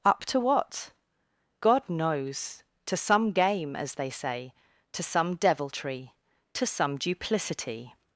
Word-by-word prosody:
Up - - +5
to 265 - +2
what?" 260 +3 +1 0.7
"God 245 +5 +5
knows. 155 -5 -2 0.2
To 185 - 0
some 210 +4 +4
'game,' 185 -6 +2
as 145 -2 -5
they 135 -2 -4
say. 125 +1 -5 0.4
To - - -4
some 175 +1 +1
deviltry. 140 -5 0 0.4
To 255 - 0
some 140 -9 0
duplicity." 170 - -3
160 Hz, 125 wpm, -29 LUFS, 135-195 Hz, 0.7 s, Up